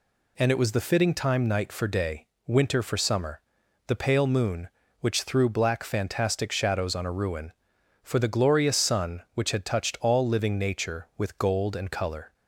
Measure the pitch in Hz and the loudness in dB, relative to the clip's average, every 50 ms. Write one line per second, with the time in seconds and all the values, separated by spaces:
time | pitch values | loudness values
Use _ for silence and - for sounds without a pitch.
0 | _ _ _ _ _ _ _ - 131 127 131 127 123 113 107 120 - - 175 170 | _ _ _ _ _ _ _ 0 2 2 4 2 2 2 2 -2 0 2 2 4
1 | 180 175 160 - - 139 127 127 123 113 104 104 104 - - - 117 107 98 98 | 4 2 0 0 0 0 0 2 2 2 0 0 -2 -4 -4 -4 -4 0 0 0
2 | 85 80 78 76 _ _ _ _ _ - 117 131 139 - - 127 117 - - 101 | -2 -2 -4 -8 _ _ _ _ _ 2 2 2 4 4 0 -2 -2 -2 -2 -2
3 | - - 113 95 85 76 76 - _ _ _ _ _ _ _ _ _ - 123 - | 0 0 0 -2 -2 -6 -10 -12 _ _ _ _ _ _ _ _ _ -4 -4 -2
4 | - 135 135 139 139 135 131 131 120 104 87 85 87 - _ _ _ _ _ _ | 2 2 4 4 4 4 2 2 2 0 -2 -4 -8 -12 _ _ _ _ _ _
5 | - 120 - - - - - 135 127 120 107 110 113 113 117 - - - - 107 | -4 -2 -2 -2 -4 0 2 4 4 4 4 2 2 2 2 -2 -6 -4 -2 -2
6 | 98 95 - - 117 104 - - 113 104 - - - 101 98 92 92 92 87 90 | -2 -2 -2 -2 -2 -2 0 -2 -4 -4 -2 0 0 2 2 0 0 -2 -2 -4
7 | 87 90 90 95 101 95 85 78 78 80 _ _ _ _ _ _ _ _ _ _ | -4 -4 -2 -2 -2 -2 -4 -6 -8 -12 _ _ _ _ _ _ _ _ _ _
8 | _ - - 131 120 113 - 117 123 139 151 151 147 143 127 - - - 120 101 | _ -2 0 0 0 2 2 2 4 4 4 4 2 2 2 0 0 0 0 0
9 | 87 85 87 87 - _ _ - 110 - - 104 - - - 110 - - - - | 0 -2 -6 -10 -14 _ _ -4 -2 -2 -2 -4 -4 -2 -2 -2 -2 -4 -6 -2
10 | - 117 120 127 131 120 117 110 107 107 101 98 98 98 92 - - - 82 82 | 0 2 2 2 2 2 0 0 0 0 0 0 -2 -2 -2 -4 -6 -8 -8 -10
11 | - _ _ - 104 - - _ - 98 95 95 98 104 101 92 95 90 - - | -12 _ _ -6 -6 -6 -4 _ 0 0 2 0 -2 -4 -4 -6 -8 -8 -6 -6
12 | 98 85 80 78 - - _ _ _ | -6 -6 -6 -8 -14 -16 _ _ _